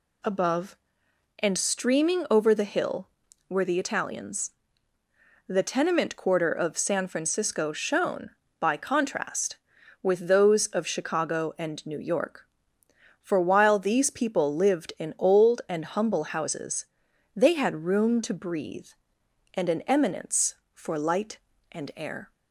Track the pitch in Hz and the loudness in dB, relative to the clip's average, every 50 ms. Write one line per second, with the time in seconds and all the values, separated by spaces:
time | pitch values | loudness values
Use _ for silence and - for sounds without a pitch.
0 | _ _ _ _ - 220 196 190 180 170 170 170 180 202 - _ _ _ _ _ | _ _ _ _ -6 -4 -2 0 0 2 2 0 -2 -6 -16 _ _ _ _ _
1 | _ _ _ _ _ _ _ - - 208 185 - - - - - - 240 254 285 | _ _ _ _ _ _ _ -2 0 0 0 0 -2 -4 -4 -2 0 2 4 4
2 | 302 330 370 359 302 - 220 214 214 226 214 214 208 202 - 185 - - - - | 4 2 0 0 0 2 2 4 6 6 4 4 0 -2 -2 -2 -2 -2 -4 -6
3 | 190 _ _ _ _ _ - _ _ _ 185 190 185 175 175 180 185 - 220 185 | -8 _ _ _ _ _ -20 _ _ _ -2 -2 0 0 0 -2 -2 -2 -4 -4
4 | 160 - - - 98 - - - - - _ _ _ _ _ _ _ _ _ _ | -4 -4 -8 -10 -12 -10 -8 -8 -8 -8 _ _ _ _ _ _ _ _ _ _
5 | _ _ _ _ _ _ _ _ _ - 185 190 185 - - 254 302 359 349 311 | _ _ _ _ _ _ _ _ _ 0 0 0 0 0 0 0 2 2 2 2
6 | 220 - - - - 185 185 180 170 156 - - 170 160 151 - - - 202 190 | 0 -2 -6 -4 0 2 2 2 2 0 0 -2 -4 -4 -2 -4 -2 -2 -2 -2
7 | 185 180 - 165 160 - - - 208 - - - 156 151 151 - - - 285 330 | -2 -4 -6 -6 -6 -4 -4 -2 -4 -4 -4 -4 -4 -4 -4 -6 -4 -2 -2 0
8 | 359 - - - - - _ _ _ _ _ _ 175 160 147 151 - - 262 302 | 0 -2 -6 -8 -12 -16 _ _ _ _ _ _ 0 0 0 -2 -4 0 0 0
9 | 285 - - - - - - - - - - _ _ _ _ _ _ - - _ | 0 0 -4 -8 -8 -6 -6 -8 -8 -8 -10 _ _ _ _ _ _ -20 -20 _
10 | - 190 185 175 180 170 190 202 202 208 214 214 208 - - 185 160 - - - | -2 -2 -2 -2 2 2 4 6 8 6 6 4 2 -2 -4 -4 -4 -4 -8 -6
11 | 170 - 190 160 165 160 165 160 160 156 - - 165 160 156 143 - 151 151 143 | -6 -4 -2 -2 -2 -2 -2 -4 -4 -6 -6 -8 -8 -8 -8 -10 -10 -10 -10 -8
12 | - - 170 147 - - _ - _ _ _ _ _ _ _ _ _ _ _ _ | -4 -2 -2 -2 -2 -6 _ -20 _ _ _ _ _ _ _ _ _ _ _ _
13 | _ _ _ _ _ - 208 185 175 175 190 202 208 208 208 202 185 196 226 262 | _ _ _ _ _ 2 2 2 4 6 6 6 6 6 4 2 2 2 2 2
14 | 269 - - - 247 220 226 180 151 143 147 156 190 202 190 165 - - - _ | 2 0 -2 -2 -4 0 2 2 2 2 2 2 2 2 2 2 -4 -14 -12 _
15 | 165 156 - - - 185 196 208 220 233 240 - - - 180 160 160 - - 208 | -10 -10 -6 0 4 6 8 8 8 6 4 0 -4 -6 -6 -6 -6 -4 -2 -2
16 | 214 226 202 156 151 - - 160 151 143 - - - - - - - _ _ _ | 0 0 0 -2 -4 -4 -4 -4 -4 -4 -6 -6 -8 -8 -8 -10 -10 _ _ _
17 | _ _ _ _ _ _ _ 196 220 320 349 311 247 180 160 156 160 175 190 208 | _ _ _ _ _ _ _ 4 4 4 4 4 0 0 -2 -2 -2 0 0 2
18 | 220 226 240 233 220 - 196 160 - 175 170 156 123 95 - - - - - _ | 2 2 2 0 -2 -4 -8 -6 -6 -6 -6 -6 -8 -8 -12 -14 -16 -18 -20 _
19 | _ _ _ _ _ _ _ _ _ _ - 190 185 175 165 151 - - 254 294 | _ _ _ _ _ _ _ _ _ _ -6 -4 -2 0 -2 -2 0 0 2 2
20 | 277 196 160 - - - - - - - - _ _ _ _ - - - 165 151 | 2 0 -2 -6 -8 -4 -2 -2 -2 -2 -4 _ _ _ _ -12 -8 -6 -4 -2
21 | 147 160 170 190 220 214 - _ _ _ _ _ _ _ - 170 143 139 - - | 0 0 0 0 -2 -6 -12 _ _ _ _ _ _ _ -12 -12 -12 -12 -10 -10
22 | 156 139 - - 202 _ _ _ _ _ | -10 -10 -10 -12 -14 _ _ _ _ _